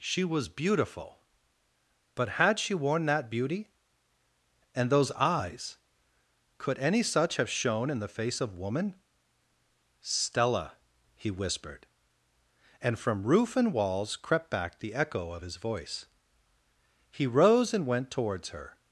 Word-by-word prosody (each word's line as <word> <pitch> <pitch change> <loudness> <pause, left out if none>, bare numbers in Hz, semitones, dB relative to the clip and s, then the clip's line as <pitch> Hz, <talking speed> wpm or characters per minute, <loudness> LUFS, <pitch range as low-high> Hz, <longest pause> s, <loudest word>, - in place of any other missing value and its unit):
She 180 - 0
was 160 - -1
beautiful, 190 +9 -1 1.0
but - - 0
had 210 +2 +4
she 215 -1 0
worn 160 -1 +1
that 145 -4 +1
beauty? 135 - -3 1.0
And 125 -1 0
those 140 -1 +5
eyes! - - -1 0.8
Could - - -3
any 165 - +3
such 165 -4 +2
have - - +2
shone 125 +2 0
in 130 - -3
the 105 - -5
face 110 +5 -4
of 105 -9 -4
woman? 155 - -3 1.0
"Stella," 120 +1 +1 0.4
he 110 - -6
whispered, 95 -2 -5 0.9
and 120 -2 0
from 105 -5 -2
roof 210 - +4
and 235 -5 +4
walls 100 +1 -1
crept 165 0 -1
back 85 -4 -4
the 110 -1 -8
echo 130 - -2
of 85 +1 -11
his 90 0 -9
voice. 115 +3 -6 1.0
He 145 - -2
rose 215 - +6
and 180 -11 0
went 125 +1 -1
towards 100 -8 -3
her. - - -14
130 Hz, 135 wpm, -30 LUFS, 110-170 Hz, 1.0 s, rose